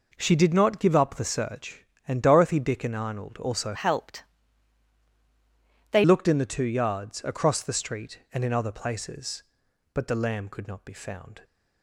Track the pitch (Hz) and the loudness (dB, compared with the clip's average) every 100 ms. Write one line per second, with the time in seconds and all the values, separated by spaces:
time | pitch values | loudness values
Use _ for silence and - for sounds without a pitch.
0 | _ _ - 165 175 180 214 208 185 156 | _ _ 0 4 4 4 2 2 2 4
1 | 139 - 110 - 107 - - - _ _ | 2 -2 -6 -4 -6 -8 -16 -18 _ _
2 | - 127 135 156 170 160 131 127 123 113 | -6 2 6 6 6 2 -2 -4 -4 -6
3 | 110 104 101 - 127 117 113 101 185 151 | -6 -8 -12 -8 -6 -4 -6 -2 0 -2
4 | - - _ _ _ _ _ _ _ _ | -6 -20 _ _ _ _ _ _ _ _
5 | _ _ _ _ _ _ _ _ _ - | _ _ _ _ _ _ _ _ _ 4
6 | 156 185 - 147 131 - 123 120 117 98 | 6 6 4 2 0 -2 -2 0 0 -2
7 | 104 - 131 - 156 - - - - 110 | -8 -10 -10 0 0 0 -4 -6 -6 -10
8 | 117 - _ 131 123 120 110 101 123 110 | -10 -18 _ -4 0 0 -2 -6 -6 -6
9 | - - 131 - _ _ _ _ _ - | -10 -12 -12 -12 _ _ _ _ _ -8
10 | - 113 113 107 101 - 104 98 - 95 | -4 -2 -2 -4 -8 -12 -12 -14 -14 -14
11 | - 92 90 107 _ _ _ _ | -12 -12 -14 -20 _ _ _ _